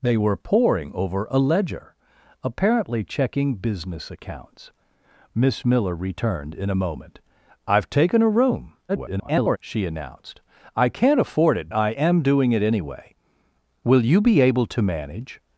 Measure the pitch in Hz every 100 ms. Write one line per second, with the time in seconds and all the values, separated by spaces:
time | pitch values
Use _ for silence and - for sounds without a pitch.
0 | 123 117 104 98 - 208 233 98 73 -
1 | 92 95 107 135 135 175 180 90 - _
2 | _ _ _ _ 131 - 202 240 - 117
3 | 101 - 131 139 143 110 117 98 85 82
4 | - - - - - _ - _ _ _
5 | _ _ _ 110 131 - 123 123 98 85
6 | 92 - 117 85 73 78 98 95 90 71
7 | - - _ _ _ _ - 104 - 139
8 | 170 226 226 214 262 104 62 _ - 190
9 | 123 98 - 151 117 110 - 110 92 80
10 | 69 - - - _ _ - - - -
11 | 254 285 - - 165 101 78 110 107 113
12 | 160 175 135 139 127 113 107 113 73 64
13 | - _ _ _ _ _ _ _ 120 131
14 | 117 185 220 185 131 123 120 - 101 80
15 | 71 87 135 - _